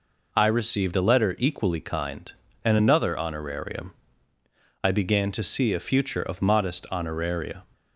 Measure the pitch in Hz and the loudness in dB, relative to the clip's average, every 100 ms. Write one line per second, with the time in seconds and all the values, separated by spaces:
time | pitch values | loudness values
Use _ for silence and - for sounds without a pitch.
0 | _ _ _ - 107 113 107 104 95 92 | _ _ _ 2 2 2 0 0 0 2
1 | 95 127 104 - 131 - 95 82 - 78 | 4 4 2 0 -2 0 -2 -2 -4 -6
2 | 71 73 87 - _ _ 113 110 107 156 | -4 -8 -14 -20 _ _ 2 4 4 4
3 | 107 - 82 76 73 73 - - 90 _ | 2 -2 -4 -4 -6 -8 -8 -8 -10 _
4 | _ _ _ _ _ _ _ _ 98 95 | _ _ _ _ _ _ _ _ 0 2
5 | 92 104 101 101 101 - 120 87 - 131 | 2 2 2 -2 -2 0 0 -2 0 0
6 | 135 90 - 90 98 107 95 - - 92 | 0 -4 -4 0 2 2 0 -6 -6 -6
7 | 82 80 85 87 80 85 _ _ _ | -4 -2 -2 -2 -4 -10 _ _ _